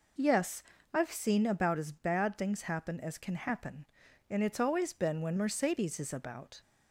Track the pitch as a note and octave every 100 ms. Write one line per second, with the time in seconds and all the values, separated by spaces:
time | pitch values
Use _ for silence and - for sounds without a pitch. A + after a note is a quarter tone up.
0 | _ - C#4+ A3 F3+ - - - _ D#4
1 | E4 - - G#3 A3 F#3+ F3+ D#3+ D#3 D3
2 | E3+ F3+ G#3 G3+ G3 G#3 - E3 - E3
3 | D#3+ - - F3 - A#3 - C3+ D3 _
4 | - - _ G3+ G#3+ G#3 B3 E4+ F4+ -
5 | E3+ D#3 D#3+ F3+ G#3+ - C#4+ E4+ F3 -
6 | C#3+ C3+ - A#2+ - - _ _ _